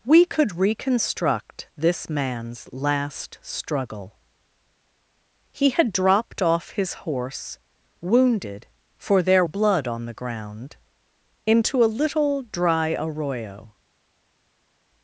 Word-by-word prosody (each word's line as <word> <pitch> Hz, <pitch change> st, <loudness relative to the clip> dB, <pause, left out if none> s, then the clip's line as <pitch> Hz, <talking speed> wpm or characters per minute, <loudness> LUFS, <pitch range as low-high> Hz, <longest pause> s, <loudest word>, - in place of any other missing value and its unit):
We 320 Hz, +8 st, +8 dB
could 295 Hz, -, 0 dB
reconstruct 220 Hz, +6 st, 0 dB
this 165 Hz, +3 st, 0 dB
man's 125 Hz, -6 st, -4 dB
last 145 Hz, +2 st, -3 dB
struggle. 110 Hz, -9 st, -5 dB, 1.4 s
He 280 Hz, 0 st, +3 dB
had 250 Hz, -, +2 dB
dropped 195 Hz, +3 st, +2 dB
off 170 Hz, -1 st, +1 dB
his 195 Hz, -4 st, -4 dB
horse, 130 Hz, -3 st, -5 dB, 0.4 s
wounded, 200 Hz, -, +2 dB, 0.3 s
for 195 Hz, -2 st, +2 dB
there 185 Hz, 0 st, +5 dB
blood 195 Hz, -2 st, +1 dB
on 115 Hz, -1 st, -4 dB
the 120 Hz, -, -8 dB
ground, 115 Hz, +1 st, -9 dB, 0.7 s
into 230 Hz, +3 st, +4 dB
a 225 Hz, -, +3 dB
little 290 Hz, +2 st, 0 dB
dry 165 Hz, -7 st, 0 dB
arroyo. 125 Hz, -10 st, -6 dB
170 Hz, 100 wpm, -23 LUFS, -, 1.4 s, We